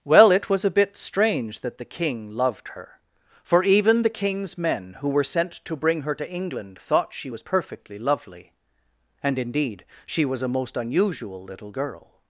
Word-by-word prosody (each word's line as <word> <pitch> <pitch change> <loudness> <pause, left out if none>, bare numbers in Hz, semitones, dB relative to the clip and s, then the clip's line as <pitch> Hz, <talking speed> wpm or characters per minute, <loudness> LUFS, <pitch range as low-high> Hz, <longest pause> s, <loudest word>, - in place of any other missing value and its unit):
"Well, 190 +8 +9
it 195 +4 +2
was 195 0 +2
a 200 - +3
bit 200 0 +2
strange 190 - +2
that 125 - -7
the 120 - -10
King 115 -12 -5
loved 125 -3 -2
her, - - -16 0.4
for 175 +1 +4
even 210 +4 +5
the 225 - +3
King's 200 -4 -1
men 100 - -3
who 145 +1 -3
were 145 0 +2
sent 170 +5 +3
to 160 - -4
bring 160 +2 0
her 150 +1 -3
to 150 - -7
England 175 - -8
thought - - 0
she - - -7
was - - -9
perfectly 100 0 -4
lovely, 110 -8 -4 0.7
and 140 -2 -1
indeed 120 -5 -3 0.2
she 160 - +1
was 130 -2 -3
a 130 - -2
most 130 0 -3
unusual 120 - -2
little 95 +2 -13
girl. 135 +3 -8
145 Hz, 185 wpm, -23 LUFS, 120-185 Hz, 0.7 s, Well